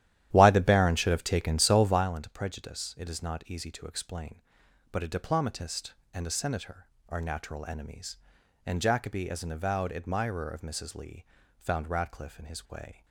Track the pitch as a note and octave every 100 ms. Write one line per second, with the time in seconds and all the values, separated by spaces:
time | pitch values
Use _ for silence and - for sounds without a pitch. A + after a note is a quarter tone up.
0 | _ _ _ F#2+ G2+ G2+ F2+ G2 F#2 E2+
1 | - E2+ - F2 E2 D#2+ - G#2+ G#2 F2+
2 | F#2+ E2 D2+ - G2 - - - - -
3 | E2+ D#2+ E2+ D#2+ - F2 D#2+ - D#2 -
4 | - F2+ D#2 - _ _ _ _ _ F2+
5 | E2+ F2+ - D#3+ B2+ - E2+ - - _
6 | _ F#2+ E2 - C#3+ A2+ - - - _
7 | - E2+ E2 D2+ - D2+ D2+ D#2 D2+ -
8 | - - _ _ _ _ - F2+ A2 A#2+
9 | A2 G2+ F2+ F2 E2+ D#2+ F#2+ G2 F#2 E2+
10 | F2 F#2+ A#2 F2+ D2+ E2 D#2+ - D2+ D2
11 | D#2 - - _ _ _ - E2 D#2 E2+
12 | E2+ - D2 - D2+ D#2+ - - - -
13 | _